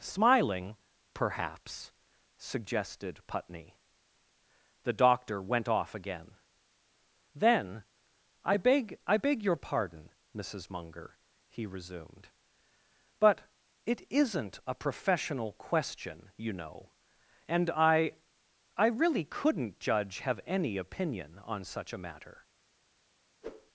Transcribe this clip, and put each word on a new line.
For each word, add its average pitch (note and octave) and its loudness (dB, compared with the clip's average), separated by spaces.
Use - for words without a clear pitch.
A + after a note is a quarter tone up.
"Smiling, B2 2
perhaps," - -4
suggested G#2 -4
Putney. F2 -8
The A#2+ 0
doctor A#2+ 4
went A2 0
off G2+ 0
again. F2+ -8
Then, C#3 2
"I - 2
beg B3 2
I G3+ 2
beg C4 0
your F#3 2
pardon, E2+ -4
Missus G2 -8
Munger," E2+ -10
he A2+ -8
resumed. F2+ -12
"But G#3+ 6
it - -4
isn't F3+ 0
a C3 -4
professional C#3 -2
question, - -4
you A2+ -4
know; E2 -8
and F3 2
I D#3+ 4
I G#3 4
really A#3+ 2
couldn't - -2
judge G#2+ 0
have A#2+ -2
any D#3+ 0
opinion F#2 -4
on G2+ -6
such - -8
a G2+ -8
matter." D#2+ -10